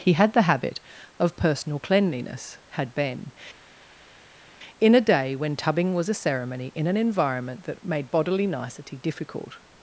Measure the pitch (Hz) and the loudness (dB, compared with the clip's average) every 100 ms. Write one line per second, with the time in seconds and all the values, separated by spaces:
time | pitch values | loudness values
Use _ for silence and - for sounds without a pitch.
0 | - 160 214 233 170 135 127 - - - | 4 4 4 4 4 2 -2 -8 -18 -20
1 | - - 170 - 170 143 - 147 - 196 | -20 -2 -2 2 0 0 -4 -6 2 2
2 | 190 127 120 127 - - - - 131 143 | 2 -2 -8 -12 -14 -20 -10 -6 -4 -4
3 | 143 123 - - - - - - - - | -4 -6 -12 -16 -20 -20 -20 -20 -20 -20
4 | - - - - - - - - 220 240 | -20 -20 -20 -20 -20 -20 -20 4 6 8
5 | 220 156 135 135 151 147 160 151 180 175 | 6 2 2 -2 -4 0 0 2 2 0
6 | 170 214 160 131 123 127 131 - 160 202 | -2 -2 -2 -2 -4 -8 -8 -2 0 2
7 | 226 196 143 127 123 123 - - 180 156 | 0 2 0 -2 -6 -10 -10 -10 -4 -4
8 | 131 165 156 190 202 139 120 - - 131 | 0 0 0 0 0 -4 -8 -12 -14 -6
9 | 165 - - - - - - - | -6 -6 -10 -10 -12 -16 -20 -20